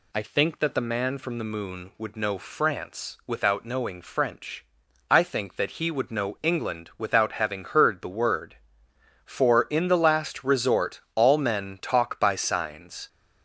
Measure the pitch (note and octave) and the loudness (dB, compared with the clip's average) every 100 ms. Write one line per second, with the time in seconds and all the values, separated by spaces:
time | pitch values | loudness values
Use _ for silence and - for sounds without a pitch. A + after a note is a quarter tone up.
0 | _ G#2+ G#2+ - D#3+ - D3+ C#3 A#2+ A#2 | _ -6 -2 0 0 0 -2 0 -2 -2
1 | B2+ C3+ - A#2+ A2 G#2+ G2 F#2 G2+ _ | -2 -4 -6 -6 -4 -4 -6 -8 -12 _
2 | G#2+ A2 G#2+ G2 - - D#3 A#2+ D#2+ - | -10 -2 -2 -2 -8 -2 -2 -2 -8 -12
3 | - - - A#2 G#2 G2+ A#2 B2+ A2+ F2+ | -14 -14 -6 0 0 0 -4 -4 -4 -8
4 | - - C3 - - - _ _ _ _ | -8 -2 -2 -4 -14 -14 _ _ _ _
5 | _ D3 F3 A#2 G2 - G2 - E3 D3 | _ 2 2 -4 -6 -4 -4 -2 -4 -2
6 | A2+ A2 G2+ - D#3+ F3 G#2 E2 E2+ - | -2 -2 -2 -2 -2 0 -2 -6 -12 -8
7 | A2 A#2 A2 - G#2+ G2 F#2 D#3 C3+ F#2 | 2 2 2 0 -2 -4 0 4 4 2
8 | F#2+ G2+ A#2 E2+ E2+ - _ _ _ _ | -8 -2 0 0 -6 -20 _ _ _ _
9 | _ _ - - B2+ A#2 - D3+ F3+ F3+ | _ _ -20 2 6 6 4 0 2 4
10 | D#3+ D#3 D3+ - C3 C3 B2 G#2+ F2+ - | 4 2 -4 -6 0 2 4 2 0 -8
11 | _ - A#2+ D3+ C3 G#2 G2 F#2+ - B2+ | _ 4 4 4 2 -2 -6 -12 0 2
12 | A#2+ - G#2 G2 - F#2 D#2 D2+ F2 - | 2 2 0 0 -2 -2 -4 -10 -18 -16
13 | - _ _ _ | -18 _ _ _